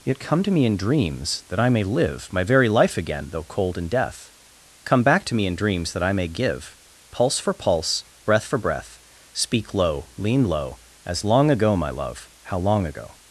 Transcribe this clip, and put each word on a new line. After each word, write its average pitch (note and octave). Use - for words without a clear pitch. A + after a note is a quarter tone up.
Yet C3
come D#3
to G3+
me D#3
in G#2+
dreams, F#2
that F2+
I B2
may A2+
live F#2+
My F#2
very B2
life B2+
again D#2
though D#2+
cold F#2
in F2
death: A2+
Come B2+
back D3
to B2
me G#2
in F2+
dreams, F2
that F2+
I F#2
may F#2
give E2
Pulse -
for G3
pulse, -
breath G#2+
for -
breath: D#2+
Speak -
low, D#2+
lean A#2
low, D2+
As F2+
long C3+
ago, G#2+
my D2+
love, B1+
how F#2+
long G2
ago! A#1+